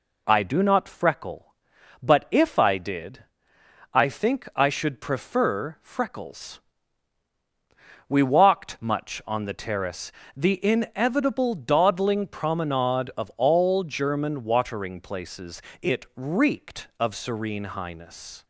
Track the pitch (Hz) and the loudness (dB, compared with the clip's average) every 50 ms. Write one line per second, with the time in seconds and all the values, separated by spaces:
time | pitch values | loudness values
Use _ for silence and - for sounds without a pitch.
0 | _ _ _ _ _ - 107 107 101 90 131 175 196 202 196 190 185 - - _ | _ _ _ _ _ 2 2 2 2 0 0 2 4 4 4 2 2 -2 -8 _
1 | - 165 143 _ - 95 78 - _ _ _ _ _ _ _ _ _ - - _ | 0 0 0 _ -10 -12 -12 -12 _ _ _ _ _ _ _ _ _ -20 -20 _
2 | 127 123 151 139 - _ - 269 320 - - - 117 104 98 95 87 101 95 85 | 4 6 6 6 6 _ 4 4 4 4 4 4 4 4 4 0 -2 -6 -6 -6
3 | 80 95 127 - - _ _ _ _ _ _ _ _ _ _ _ - _ - 127 | -8 -10 -16 -18 -20 _ _ _ _ _ _ _ _ _ _ _ -20 _ 2 2
4 | 139 139 - - - 233 269 254 - - _ - 139 143 - - - 151 135 - | 2 2 0 0 0 0 0 0 -6 -8 _ 0 2 2 2 -2 -4 -4 -4 -4
5 | - - 139 120 - - - 254 240 143 101 98 117 156 156 _ _ - - - | -4 -4 -4 -4 -6 -4 -2 0 0 2 0 -2 -4 -6 -10 _ _ -12 -4 -4
6 | 240 - - - 90 73 - - - - - - _ _ _ _ _ _ _ _ | -4 -4 -4 -12 -12 -12 -14 -16 -16 -18 -18 -20 _ _ _ _ _ _ _ _
7 | _ _ _ _ _ _ _ _ _ _ _ _ _ _ _ _ - - - - | _ _ _ _ _ _ _ _ _ _ _ _ _ _ _ _ -20 -20 -20 -20
8 | _ _ 139 143 139 131 131 160 190 196 170 - - - - _ 113 113 107 98 | _ _ 2 2 4 4 6 8 8 6 6 2 -4 -18 -14 _ -2 -2 -2 -2
9 | _ - - - - - 110 107 104 101 98 - - 117 107 98 95 90 87 - | _ -10 -14 -12 -8 -6 -4 -4 -4 -6 -8 -8 -6 -6 -4 -4 -4 -6 -6 -10
10 | - - _ - - - _ 135 147 190 196 - - 202 226 233 226 - _ - | -16 -16 _ -20 -20 -20 _ -2 0 0 0 0 0 0 0 0 -2 -4 _ -2
11 | 226 247 240 285 240 277 214 - 254 240 226 160 117 - 147 156 175 196 185 175 | -2 0 0 0 -2 -2 -2 -2 -2 -2 -4 -6 0 2 4 4 4 4 2 2
12 | 196 202 202 208 202 - - - - 156 160 170 165 147 139 131 123 127 127 127 | 0 0 0 -2 -4 -6 -8 -6 -4 -2 -2 -2 -2 0 0 0 0 0 0 -2
13 | 127 117 - - 110 - - - 120 143 160 175 180 185 185 196 190 151 120 - | -4 -4 -6 -8 -8 -8 -4 0 2 4 4 4 2 2 0 -2 -2 -6 -6 -4
14 | 143 143 147 147 147 151 151 139 113 107 113 123 123 - 120 104 98 90 92 90 | -2 -2 0 -2 -2 -4 -4 -6 -2 0 2 2 2 0 -6 -8 -6 -8 -10 -12
15 | - - 101 92 90 - - - 92 85 82 - - - - _ - - 131 - | -10 -10 -8 -8 -8 -10 -12 -14 -14 -14 -14 -16 -18 -20 -20 _ -2 -2 -2 -2
16 | - _ _ - 127 143 165 208 294 285 147 - _ - - - - _ _ _ | -4 _ _ -10 -6 -4 0 0 0 0 0 -4 _ -18 -18 -18 -18 _ _ _
17 | 117 113 101 - - 127 117 107 110 110 104 101 101 98 - 101 90 87 85 82 | -2 -2 -2 -6 -6 -6 -4 -4 -4 -4 -4 -6 -8 -8 -8 -8 -8 -8 -10 -14
18 | 85 85 - - - - - - _ | -16 -18 -18 -18 -18 -18 -18 -18 _